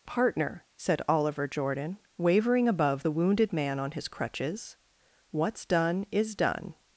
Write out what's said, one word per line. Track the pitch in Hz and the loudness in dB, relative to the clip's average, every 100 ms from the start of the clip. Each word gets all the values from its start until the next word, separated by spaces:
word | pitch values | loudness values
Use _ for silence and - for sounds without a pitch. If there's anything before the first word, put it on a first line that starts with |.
"Partner," | - 247 247 - 147 170 _ | -6 0 0 2 -4 -4 _
said | - - 156 - | -8 -2 0 2
Oliver | 156 151 147 143 | 2 2 -2 -4
Jordan, | - 135 135 151 196 _ - | -2 -2 -2 -6 -10 _ 0
wavering | 175 190 233 247 240 | 4 4 4 2 2
above | 175 147 139 | 4 2 2
the | 160 | 0
wounded | 156 175 202 220 | 2 2 4 2
man | 160 143 139 | 0 -2 -2
on | 135 | -4
his | - - | -6 -10
crutches, | - 117 - 135 208 - - _ _ _ _ _ | -6 -6 -4 -4 -6 -12 -18 _ _ _ _ _
"what's | 156 175 - - | -2 -2 -4 0
done | 170 165 180 196 | 2 2 0 -2
is | 190 220 | -2 -2
done." | 202 143 - - - _ | 0 0 0 -8 -16 _